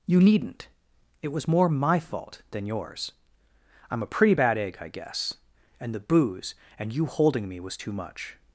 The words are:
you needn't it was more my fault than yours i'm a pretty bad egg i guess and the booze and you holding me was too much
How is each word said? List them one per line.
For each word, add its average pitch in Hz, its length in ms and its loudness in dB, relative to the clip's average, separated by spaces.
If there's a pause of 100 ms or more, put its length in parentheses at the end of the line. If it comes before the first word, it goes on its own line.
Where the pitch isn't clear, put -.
you 180 140 4
needn't 185 480 4 (540)
it 151 80 -6
was 143 180 -4
more 170 220 4
my 151 300 2
fault - 420 -10 (100)
than 101 140 -6
yours 104 460 -8 (800)
i'm 113 140 -4
a 101 40 -6
pretty 214 260 4
bad 123 260 2
egg 98 240 -6
i 82 80 -12
guess - 460 -10 (440)
and 120 140 -8
the 107 60 -6
booze 104 560 0 (220)
and 110 160 -6
you 156 120 0
holding 139 440 2
me 90 100 -10
was 92 180 -10
too - 180 -10
much - 440 -10 (180)